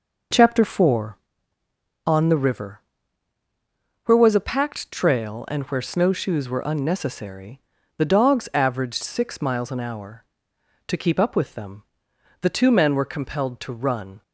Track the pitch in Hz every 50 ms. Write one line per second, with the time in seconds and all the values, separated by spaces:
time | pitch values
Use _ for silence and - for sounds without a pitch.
0 | _ _ _ _ _ _ - - 233 233 - - 220 - - - 190 151 123 113
1 | 107 110 - _ _ _ _ _ _ _ _ _ _ _ _ _ _ _ _ _
2 | _ 165 160 156 160 165 165 147 135 135 120 - 104 101 104 _ _ _ _ _
3 | _ _ _ _ _ _ _ _ _ _ _ _ _ _ _ _ _ _ _ _
4 | _ - - 233 233 220 208 202 - - - 262 285 294 - - - _ - -
5 | - 170 135 117 110 107 107 117 127 - 147 147 131 - 143 131 120 - - 175
6 | 175 185 190 - - 202 175 147 131 123 123 127 - - 156 151 135 151 180 -
7 | - - - - 107 98 95 95 95 104 131 _ _ _ _ _ _ _ _ -
8 | 156 147 190 202 233 277 285 240 - - - 143 135 131 120 127 131 120 - -
9 | - - - - 240 233 - - 151 135 127 120 123 117 135 123 120 120 117 107
10 | 101 98 110 113 _ _ _ _ _ _ _ _ _ _ _ _ _ - - 160
11 | - 175 156 - 202 - - 180 143 - _ 120 104 95 98 107 _ _ _ _
12 | _ _ _ _ _ _ _ _ - 180 - - 247 262 240 190 156 147 143 139
13 | 135 - - 151 131 - - 147 135 131 127 - - - 123 113 123 139 123 110
14 | 95 98 95 - _ _